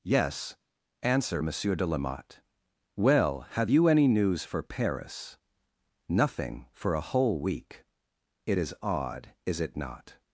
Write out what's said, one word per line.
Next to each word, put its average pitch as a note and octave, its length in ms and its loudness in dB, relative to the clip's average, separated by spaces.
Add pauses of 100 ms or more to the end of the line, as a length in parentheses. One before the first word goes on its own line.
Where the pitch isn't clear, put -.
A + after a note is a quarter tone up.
"Yes," F#2+ 520 0 (480)
answer B2 400 0
Monsieur D#2+ 340 -2
de F2 100 0
Lamotte. C#2 540 -4 (560)
"Well, F#2+ 560 2
have A2+ 200 0
you D#3+ 180 6
any D3+ 200 6
news G2+ 360 4
for - 200 -4
Paris?" - 760 -6 (720)
"Nothing D2+ 680 -2
for F#2 200 -2
a D#2 80 0
whole A#2+ 380 0
week: F2 460 -4 (600)
it G2 140 0
is E2 260 -2
odd, C#2 520 -4 (120)
is E2 140 -2
it D#2 160 -4
not?" C2 400 -10 (160)